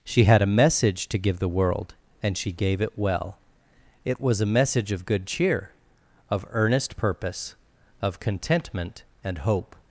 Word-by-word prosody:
She 120 - +4
had 110 0 +8
a 100 - +4
message 105 - +4
to - - 0
give 95 -2 -1
the 95 - -1
world, 90 0 -1 0.3
and 100 -3 -1
she 100 - -3
gave 95 +2 -1
it 110 - -2
well. 95 -4 -2 0.6
It 125 -1 -2
was 120 -5 +1
a - - +3
message 120 0 +2
of 95 -3 -4
good 100 -3 -1
cheer, - - 0 0.6
of 100 -1 -2
earnest 120 +4 +1
purpose, 100 -9 -4 0.5
of 100 -3 -3
contentment 100 - -3 0.2
and 95 -3 -5
hope. - - -2
100 Hz, 165 wpm, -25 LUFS, 95-115 Hz, 0.6 s, had